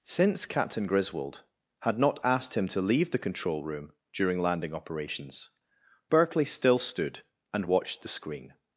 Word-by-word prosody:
Since 195 +3 +3
Captain 100 - -3
Griswold 95 -8 -2 0.4
had - - -2
not - - +2
asked 130 0 +2
him 95 - -1
to 95 - -1
leave 120 - +1
the 125 - -1
control 80 -7 -3
room 75 -1 -9 0.2
during 90 -2 -1
landing 85 -2 -2
operations, 75 -3 -3 0.6
Berkeley 160 -1 +3
still 130 -4 +6
stood 125 0 +1 0.3
and 100 -4 -4
watched 90 +1 +1
the - - -9
screen. - - -1
95 Hz, 150 wpm, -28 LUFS, 80-130 Hz, 0.6 s, still